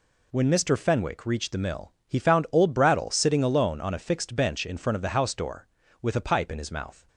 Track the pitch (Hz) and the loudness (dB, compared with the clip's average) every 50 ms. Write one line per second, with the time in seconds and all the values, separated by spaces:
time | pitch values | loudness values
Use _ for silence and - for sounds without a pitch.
0 | _ _ _ _ _ _ - 131 127 135 160 180 - - 139 - - - 165 127 | _ _ _ _ _ _ 0 2 4 4 4 2 2 2 0 2 4 2 2 2
1 | 90 69 - - - 117 120 113 - - - 95 95 95 73 - - - _ _ | 0 -4 -6 -6 -4 -2 -2 -2 -2 -4 -4 -4 -2 -4 -4 -6 -10 -16 _ _
2 | _ _ - 127 - 165 165 165 156 - - 160 190 175 131 123 135 156 156 90 | _ _ -4 0 4 4 4 4 2 2 4 4 4 4 4 4 4 4 4 2
3 | 57 - - - - 156 151 147 135 127 127 147 123 87 78 73 - 95 90 87 | 0 -4 -4 0 0 2 2 2 2 2 2 2 2 0 -2 -4 -4 -4 -6 -6
4 | - - 175 - - - 120 117 135 95 76 - - 85 92 90 - 123 110 95 | -2 -4 -4 -4 -4 -6 -2 -2 -2 -2 -2 -4 -6 -8 -8 -4 -2 -2 -2 -2
5 | 90 90 - 131 135 - - - 82 65 58 - _ _ _ _ _ _ _ _ | -2 -2 0 0 -2 -2 -2 -4 -6 -6 -6 -12 _ _ _ _ _ _ _ _
6 | - 117 107 120 - - 175 117 85 - 80 76 73 - 85 73 - - - - | -4 -2 -2 -2 -2 0 0 0 0 -4 -6 -10 -8 -8 -8 -8 -8 -10 -14 -20
7 | _ _ _ | _ _ _